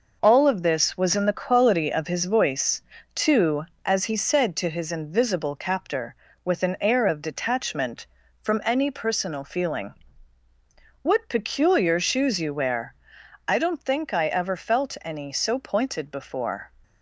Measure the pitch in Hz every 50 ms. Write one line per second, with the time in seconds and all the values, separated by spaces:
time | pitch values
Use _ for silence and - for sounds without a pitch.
0 | _ _ _ _ - 214 233 269 294 294 247 180 170 170 160 160 - - - -
1 | 185 180 196 202 202 208 202 - - - 247 247 254 240 190 170 156 143 - 160
2 | 151 - 175 175 175 180 208 226 190 143 131 139 - - - - _ _ - -
3 | - _ _ - - - 302 240 175 160 151 147 160 - _ _ _ - 190 190
4 | - - 220 208 - - - 294 262 202 165 - 190 165 151 170 165 156 170 160
5 | 156 147 160 214 254 226 202 160 160 143 143 _ - 185 190 190 _ - 147 131
6 | 117 127 - _ _ _ _ _ _ 180 175 - - 180 185 - - 214 247 254
7 | 233 190 156 151 147 160 143 - - 220 247 254 - - - 147 131 120 113 -
8 | - _ _ _ _ _ _ _ _ - 214 214 - 220 240 262 277 285 269 -
9 | - 226 220 - - 180 151 139 139 - - 180 180 165 147 117 98 104 - -
10 | - - _ - - _ _ _ _ _ _ _ _ _ _ _ _ _ _ _
11 | _ 302 403 440 - _ - 233 - - - - 285 349 370 311 190 165 165 175
12 | 185 - - 254 277 277 208 180 165 151 143 147 135 127 123 117 117 - _ _
13 | _ - - - - - - _ _ - 185 240 311 349 349 - _ - 262 302
14 | 320 - 214 175 160 156 - 180 175 185 190 170 - - 226 254 277 269 - -
15 | - 170 156 151 143 143 - - - - 233 269 - - - 208 254 262 - 165
16 | 143 147 - 139 - - - 131 120 107 95 101 - - _ - _ _ _ _